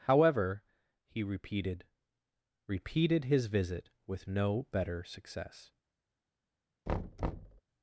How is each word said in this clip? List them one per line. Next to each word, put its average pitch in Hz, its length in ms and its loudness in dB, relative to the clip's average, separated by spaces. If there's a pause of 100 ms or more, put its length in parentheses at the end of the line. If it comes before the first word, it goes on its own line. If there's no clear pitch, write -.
However 131 580 4 (420)
he - 160 -6
repeated 98 640 -4 (800)
repeated 160 600 0
his 131 200 2
visit 95 440 -2 (180)
with 95 200 -6
no 101 440 0
better 87 320 -2
success. - 720 -14 (2000)